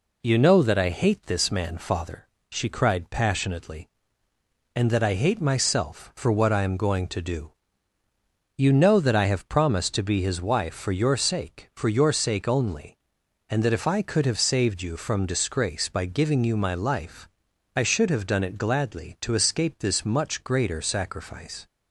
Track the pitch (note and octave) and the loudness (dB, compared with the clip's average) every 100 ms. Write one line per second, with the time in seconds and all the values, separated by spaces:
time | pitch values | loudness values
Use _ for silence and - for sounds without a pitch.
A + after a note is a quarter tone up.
0 | _ _ A#2 A2+ D3+ G3 A#2+ F#2+ F2+ F2 | _ _ 2 4 8 6 6 2 0 2
1 | F#3+ - - F2+ - G2 E2 F2 - F#2 | 0 0 -4 -2 0 -2 -4 -8 -4 -4
2 | E2 - _ _ _ - A2+ - A#2+ F2+ | -4 -12 _ _ _ -6 -6 0 2 2
3 | E2 - A2+ F#2 - E2+ - D#2 - _ | -4 0 0 0 -4 -6 -8 -16 -16 _
4 | _ _ _ _ _ _ _ - A#2+ A#2 | _ _ _ _ _ _ _ 0 2 2
5 | A2 F#2+ D3+ A3 D3 C3 - B2 D#2+ - | 2 2 0 2 0 0 0 0 -2 -10
6 | - - B2 G#2 A2 G#2 F#2+ F#2 G#2 F#2+ | -20 -2 0 4 4 4 2 0 0 0
7 | F2 - F2 E2 D#2 _ _ _ _ _ | -2 -6 -6 -6 -8 _ _ _ _ _
8 | _ _ _ _ _ - C3+ C3+ F3+ G#3+ | _ _ _ _ _ 0 4 6 6 6
9 | C3+ A2 G2 G2 - D3 D#3 G2 - - | 4 2 2 0 0 0 2 0 -2 -4
10 | G2+ G2+ F#2+ F2 F2+ B2 E2 - - F#2 | 0 0 0 -2 -2 -2 -2 -6 -4 0
11 | B2 C3+ - F3+ - - - - A2+ A2 | 0 0 -2 -4 -8 -16 -20 -4 0 2
12 | D3+ - - G#2 A#2 C3+ A#2 D2 - _ | 2 2 -2 -2 0 0 0 -4 -12 _
13 | _ _ _ _ _ G#2+ A2+ A2 D#3 G3+ | _ _ _ _ _ 0 2 2 0 0
14 | G3+ D#3+ C3+ G#2+ - C3 B2 F2+ F2+ E2 | 0 0 0 0 0 2 2 0 -8 -8
15 | - G#2 F#2 F2 - - G#2+ D2+ - G2 | -2 -2 0 -2 -2 -2 -2 -4 -4 -4
16 | F#2 F#2 D3+ C#3+ A#2 A2 F#2+ F2 A2+ B2+ | -2 0 0 2 2 0 0 -2 -2 -4
17 | E2 - - _ _ _ _ - - - | -6 -18 -20 _ _ _ _ -4 -2 0
18 | A3 C3 F#2+ G2+ F#2 G#2 G#2+ C3+ C3+ E2+ | 2 0 0 0 0 -2 0 0 -2 -8
19 | D2 - - A2+ - - E3 - G#2 - | -14 -10 -2 0 0 0 -2 -2 -2 -2
20 | G#2+ B2+ D#3 - - B2+ A2 D#2+ - G#2 | 0 -2 -2 -8 -2 0 0 -2 -4 -4
21 | F#2 - - - E2+ - - _ _ | -6 -8 -12 -16 -16 -18 -18 _ _